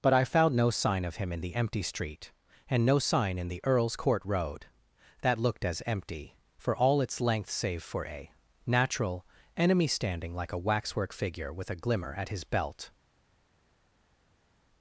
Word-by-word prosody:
But 135 -2 +6
I 130 0 +7
found 160 +1 +5
no 120 0 +5
sign 95 -2 +1
of 85 - -6
him 100 -5 -4
in 85 -1 -5
the 90 0 -6
empty 115 -4 -1
street, 75 -3 -6 0.4
and 120 -3 +3
no 135 +4 +6
sign 110 -8 +2
in 90 0 -4
the 90 +1 -7
Earl's 120 -3 +3
Court 125 -7 +1
Road, 85 -7 -3 0.6
that 125 -2 +3
looked 120 0 0
as 85 -2 -2
empty 90 -9 -6 0.2
for - - -1
all 135 +3 +5
its 130 - -3
length, 110 -5 0
save 85 -3 -2
for - - -5
a - - -11 0.3
natural 120 -7 +1 0.3
enemy 175 -1 +5
standing 85 -7 -2
like 90 -1 -5
a 90 0 -5
waxwork 105 0 0
figure - - -5
with 95 +2 -9
a - - -3
glimmer 100 0 -2
at 100 0 -5
his 100 -6 -6
belt. - - -3
105 Hz, 175 wpm, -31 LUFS, 90-125 Hz, 0.6 s, I